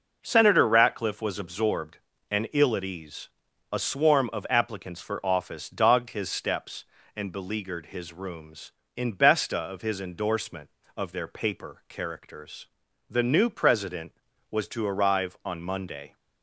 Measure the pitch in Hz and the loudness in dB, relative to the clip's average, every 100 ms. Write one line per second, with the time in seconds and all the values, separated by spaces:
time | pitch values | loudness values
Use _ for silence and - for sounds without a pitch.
0 | _ _ - 226 220 170 120 113 123 - | _ _ 2 6 6 6 6 8 6 4
1 | 110 101 107 95 87 90 110 90 78 - | -4 -2 -4 -4 -8 0 0 0 -6 -14
2 | _ _ _ 104 110 143 143 104 95 87 | _ _ _ -2 0 2 4 2 -4 -8
3 | 78 - - _ _ _ _ 107 - 139 | -12 -16 -18 _ _ _ _ -6 -4 2
4 | 156 143 123 107 98 120 - 104 92 87 | 4 4 2 -4 0 2 2 -6 -10 -12
5 | - 104 95 92 - 80 - 98 113 123 | -8 -4 0 0 0 -12 -12 2 4 4
6 | 120 107 95 - 101 87 - - - _ | 0 -8 -6 -4 -4 -4 -6 -16 -16 _
7 | _ - 101 98 92 110 92 87 78 95 | _ -8 -6 -6 -6 -6 -6 -8 -8 -10
8 | 80 82 95 85 78 78 - _ _ - | -10 -10 -10 -10 -14 -18 -20 _ _ -6
9 | 123 92 143 160 - 92 82 95 110 98 | -6 4 6 6 0 -4 -4 -4 -4 -4
10 | 92 85 107 110 - 80 76 _ _ - | -6 -2 0 0 -4 -12 -16 _ _ -8
11 | 95 90 82 - 110 95 80 71 _ - | -6 -6 -8 -4 -4 -4 -14 -16 _ -8
12 | 87 80 - 78 76 - - _ _ _ | -8 -8 -14 -18 -16 -18 -20 _ _ _
13 | _ 123 120 156 233 - 151 113 98 85 | _ -2 2 2 2 2 4 4 0 -6
14 | 82 _ _ _ _ 107 104 117 104 98 | -10 _ _ _ _ -4 -4 -4 -2 2
15 | 98 98 92 - 98 85 87 95 80 71 | 2 2 -2 -6 -8 -6 -4 -6 -6 -10
16 | 71 _ _ _ | -14 _ _ _